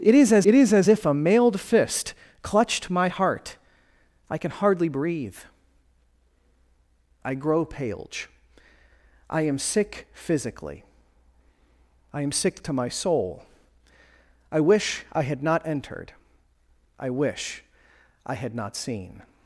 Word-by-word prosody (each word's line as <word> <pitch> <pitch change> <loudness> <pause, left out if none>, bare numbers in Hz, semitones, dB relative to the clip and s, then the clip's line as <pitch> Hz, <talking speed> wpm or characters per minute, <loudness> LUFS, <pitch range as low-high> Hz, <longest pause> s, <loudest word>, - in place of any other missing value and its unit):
It 220 +4 +7
is 275 -5 +8
as 205 -2 +6
it 210 +4 +6
is 260 -6 +7
as 195 -1 +6
if 215 -4 +5
a 145 - +4
mailed 200 +8 +4
fist 225 - +1 0.3
clutched 220 -1 +1
my 180 0 +2
heart; 185 +1 -2 0.7
I - - -5
can - - -6
hardly 195 -5 +1
breathe; 140 - -5 1.9
I 130 0 -4
grow 155 +4 0
pale; 130 -8 -9 1.2
I 160 - -1
am 145 -3 -1
sick 210 +6 -2
physically; 115 - -6 1.3
I 145 - -7
am 140 0 -3
sick 185 +3 -1
to 155 - -6
my 125 -2 -2
soul. - - -2 1.1
I 155 - +1
wish 205 +7 +3
I 160 - +1
had 145 0 -5
not 160 +1 +1
entered. 150 -4 -8 0.9
I 130 -1 -5
wish 140 +2 -4 0.6
I - - -6
had 115 - -9
not 110 0 -8
seen. 95 -9 -9
160 Hz, 130 wpm, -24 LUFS, 135-200 Hz, 1.9 s, is